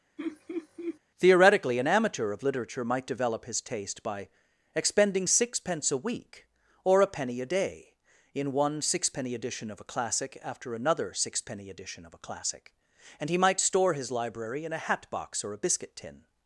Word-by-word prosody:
Theoretically, 185 Hz, -8 st, +8 dB
an -, -, 0 dB
amateur 210 Hz, -, +2 dB
of 105 Hz, -, -10 dB
literature 130 Hz, -2 st, -3 dB
might 125 Hz, +2 st, -3 dB
develop 120 Hz, -3 st, -3 dB
his 115 Hz, -2 st, -2 dB
taste 100 Hz, -2 st, -8 dB
by -, -, -7 dB, 0.5 s
expending 190 Hz, +2 st, +3 dB
sixpence 180 Hz, -, +2 dB
a -, -, +2 dB
week, 130 Hz, -, -8 dB, 0.4 s
or 190 Hz, +1 st, +6 dB
a 195 Hz, -, +7 dB
penny 130 Hz, -9 st, -6 dB
a 125 Hz, -, -6 dB
day, 185 Hz, +7 st, -3 dB, 0.4 s
in 140 Hz, 0 st, -3 dB
one 145 Hz, +2 st, 0 dB
sixpenny 140 Hz, -6 st, 0 dB
edition 115 Hz, -1 st, -7 dB
of 100 Hz, -, -14 dB
a -, -, -18 dB
classic -, -, -3 dB
after 115 Hz, -, -9 dB
another 155 Hz, +9 st, -1 dB
sixpenny 100 Hz, -2 st, -3 dB
edition 95 Hz, -2 st, -13 dB
of 85 Hz, -, -23 dB
a -, -, -23 dB
classic, -, -, -7 dB, 0.5 s
and 150 Hz, -, -5 dB
he 175 Hz, +2 st, +1 dB
might 190 Hz, +1 st, +5 dB
store 185 Hz, -1 st, +4 dB
his 135 Hz, -3 st, -7 dB
library 115 Hz, +3 st, -5 dB
in 160 Hz, -, -8 dB
a 160 Hz, -, -5 dB
hat -, -, -2 dB
box -, -, -5 dB
or -, -, -7 dB
a 105 Hz, -, -11 dB
biscuit 180 Hz, -, -1 dB
tin. 70 Hz, -1 st, -16 dB
140 Hz, 170 wpm, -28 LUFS, 120-180 Hz, 0.5 s, Theoretically